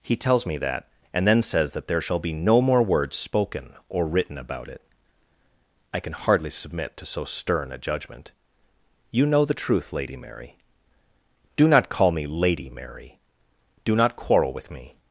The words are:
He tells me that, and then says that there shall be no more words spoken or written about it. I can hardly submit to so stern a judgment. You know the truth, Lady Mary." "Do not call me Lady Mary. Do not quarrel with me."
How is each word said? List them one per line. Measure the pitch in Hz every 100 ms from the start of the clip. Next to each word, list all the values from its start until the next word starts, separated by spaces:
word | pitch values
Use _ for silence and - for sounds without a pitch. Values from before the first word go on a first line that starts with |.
He | -
tells | 117 131 127
me | 90 73
that, | 67 65 - _ _
and | 90 95
then | 113
says | 117 85 73
that | 78 -
there | 85
shall | - 87
be | 82
no | 78 90 117
more | 131 127
words | 110 80 71 -
spoken | - 107 98 73 64 - _
or | 92 80
written | 87 - 71
about | 62 64 58
it. | 62 _ _ _ _ _ _ _ _ _ _ _
I | 92
can | -
hardly | 82 - 95 78
submit | - 80 82 71 -
to |
so | 90 -
stern | 73 - - 85 67
a | 67
judgment. | 76 76 - 58 - _ _ _ _ _ _ _ _
You | 113
know | 147 147
the | 147
truth, | 139 - 98 -
Lady | 76 65 65
Mary." | 58 55 62 _ _ _ _ _ _ _ _ _ _
"Do | - 156
not | 143 -
call | - 92
me | 82 73
Lady | 80 90 85 62
Mary. | 62 62 60 64 _ _ _ _ _ _ _
Do | -
not | 110 120 -
quarrel | - 101 69
with | 65 -
me." | 71 60 _ _